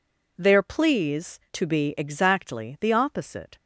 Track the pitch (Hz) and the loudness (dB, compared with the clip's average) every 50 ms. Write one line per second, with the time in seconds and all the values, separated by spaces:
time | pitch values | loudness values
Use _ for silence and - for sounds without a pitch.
0 | _ _ _ _ _ _ _ - 175 196 196 202 190 - - - 311 320 294 214 | _ _ _ _ _ _ _ 0 4 6 6 6 4 0 -2 0 2 2 2 2
1 | 165 143 143 151 175 - - - _ _ - - 190 151 160 151 147 143 - - | 0 0 -2 -4 -6 -10 -18 -20 _ _ -6 -6 -2 0 0 0 0 -2 -4 -6
2 | 147 143 147 - 196 185 196 185 - - 131 113 110 113 139 - - 220 226 226 | -8 -8 -2 2 2 2 2 2 -2 -8 -8 -8 -8 -10 -8 -4 -2 0 2 2
3 | 262 294 _ 185 - - - 95 80 _ - _ _ | 0 0 _ -8 -10 -8 -12 -12 -12 _ -20 _ _